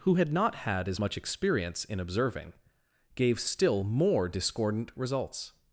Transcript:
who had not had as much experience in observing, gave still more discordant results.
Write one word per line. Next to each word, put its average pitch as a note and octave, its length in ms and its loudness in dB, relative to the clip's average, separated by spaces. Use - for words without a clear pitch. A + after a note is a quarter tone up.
who F#3 140 4
had E3 180 2
not F#3+ 220 2
had F#2+ 320 -2
as F#2 120 -2
much G#2 180 0
experience G2+ 680 -2
in G2+ 140 -6
observing, F2+ 560 -2
gave B2 260 2
still A2+ 420 2
more A#2 460 2
discordant G#2+ 680 -2
results. B2+ 560 -6